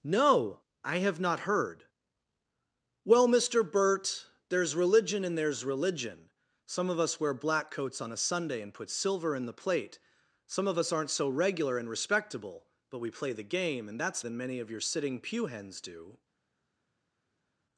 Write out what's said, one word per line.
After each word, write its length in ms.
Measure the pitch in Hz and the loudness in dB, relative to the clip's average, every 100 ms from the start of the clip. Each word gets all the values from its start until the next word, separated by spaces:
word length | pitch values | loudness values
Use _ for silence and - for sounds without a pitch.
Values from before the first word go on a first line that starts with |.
"No, 580 | 143 196 285 202 110 90 _ _ | 0 4 6 6 2 -6 _ _
I 140 | 131 170 | -4 0
have 220 | 196 160 | 0 0
not 220 | 180 165 | 0 0
heard." 440 | 175 202 110 82 - _ _ _ _ _ _ _ _ _ _ _ | 0 0 0 -6 -20 _ _ _ _ _ _ _ _ _ _ _
"Well, 220 | 185 240 247 | 6 8 8
Mister 340 | 240 - 233 | 6 4 0
Burt, 640 | 180 196 196 190 - - - _ _ | 2 4 4 2 -2 -8 -14 _ _
there's 260 | 180 139 | 0 0
religion 480 | 151 180 220 180 202 | 2 6 6 4 -2
and 140 | 185 165 | -2 0
there's 260 | 156 127 | 0 -2
religion; 680 | 127 135 180 165 117 82 - _ _ _ | -2 0 -2 -2 -8 -10 -20 _ _ _
some 240 | - - 180 | -8 -4 -2
of 100 | 170 | 0
us 200 | 160 - | 0 0
wear 160 | 151 | -2
black 340 | 127 156 156 147 | 0 0 0 -2
coats 320 | - 135 - | -6 -6 -6
on 100 | 117 | -8
a 60 | 117 | -4
Sunday 460 | - 175 165 120 | -2 -2 -2 -6
and 100 | 104 | -8
put 160 | - 104 | -10 -8
silver 460 | - 196 190 160 | -2 -2 0 -2
in 100 | 135 | -2
the 80 | 120 | -4
plate; 460 | 110 190 170 101 - _ _ _ _ _ | -6 -2 -2 -2 -16 _ _ _ _ _
some 200 | - 196 | -2 0
of 120 | 170 | 0
us 120 | 165 | 0
aren't 200 | 160 151 | 0 0
so 180 | - 143 | 0 0
regular 480 | 131 190 170 143 123 | 2 2 2 0 0
and 100 | 117 | -2
respectable, 800 | 113 - 208 208 123 98 85 _ _ _ | -6 0 0 0 -10 -10 -14 _ _ _
but 80 | 127 | -6
we 140 | 117 | -6
play 200 | - 139 | -4 -4
the 120 | 110 | -4
game, 440 | 101 175 180 131 104 | -4 -2 0 -2 -6
and 120 | 113 | -4
that's 260 | 170 180 | -4 -4
than 180 | 120 117 | -6 -6
many 220 | 127 127 | -6 -6
of 100 | 110 | -6
your 100 | 110 | -6
sitting 400 | - 165 143 123 | -4 -2 -2 -4
pew 280 | - 226 196 | -6 -4 -4
hens 340 | 113 98 92 | -6 -12 -14
do. 380 | - 82 85 - _ _ _ _ _ _ _ _ _ _ _ _ _ _ _ | -14 -16 -18 -20 _ _ _ _ _ _ _ _ _ _ _ _ _ _ _